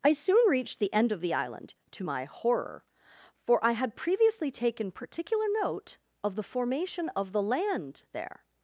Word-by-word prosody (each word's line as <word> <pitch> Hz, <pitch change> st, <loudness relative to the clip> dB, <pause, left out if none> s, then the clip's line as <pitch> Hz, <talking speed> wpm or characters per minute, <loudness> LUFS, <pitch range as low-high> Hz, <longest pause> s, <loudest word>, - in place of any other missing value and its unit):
I 290 Hz, +2 st, +7 dB
soon 375 Hz, +10 st, +5 dB
reached 255 Hz, -, +1 dB
the 205 Hz, -2 st, 0 dB
end 220 Hz, +2 st, +4 dB
of 200 Hz, -6 st, -2 dB
the 175 Hz, -1 st, 0 dB
island, -, -, -4 dB, 0.2 s
to 195 Hz, -, -9 dB
my 140 Hz, -6 st, -3 dB
horror, 235 Hz, -, -1 dB, 0.5 s
for 240 Hz, -1 st, +2 dB
I 235 Hz, 0 st, +5 dB
had 235 Hz, -1 st, -2 dB
previously 385 Hz, -3 st, +3 dB
taken 230 Hz, -5 st, -2 dB
particular 430 Hz, -, -3 dB, 0.2 s
note -, -, -4 dB, 0.3 s
of 205 Hz, -2 st, -1 dB
the 215 Hz, -, -3 dB
formation 275 Hz, -, -2 dB
of 195 Hz, -1 st, -2 dB
the 210 Hz, -1 st, +2 dB
land 235 Hz, -, -1 dB
there. -, -, -8 dB
240 Hz, 175 wpm, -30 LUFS, 205-335 Hz, 0.5 s, I